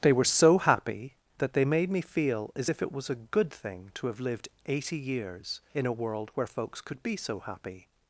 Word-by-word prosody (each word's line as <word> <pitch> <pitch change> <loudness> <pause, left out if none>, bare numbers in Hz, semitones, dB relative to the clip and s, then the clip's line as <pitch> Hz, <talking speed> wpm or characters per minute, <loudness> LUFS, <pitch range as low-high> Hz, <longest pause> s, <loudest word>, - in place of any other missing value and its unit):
They 145 -3 +8
were 130 0 +4
so 165 +6 +9
happy 120 - +2 0.3
that 140 - -1
they 135 -1 +5
made 165 +6 +2
me 185 -2 +1
feel 135 -11 -1
as 135 +2 -2
if 165 - -1
it - - -3
was 135 0 -6
a 140 - -1
good 140 - 0
thing 95 -5 -11
to 130 - -5
have 120 0 -6
lived 120 -4 -4 0.2
eighty 145 +4 -2
years 120 -9 -6
in 140 -3 -1
a 125 - +1
world 110 -2 -5
where - - -1
folks - - -7
could - - -11
be - - -2
so - - -5
happy. 95 -1 -12
130 Hz, 220 wpm, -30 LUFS, 110-145 Hz, 0.3 s, so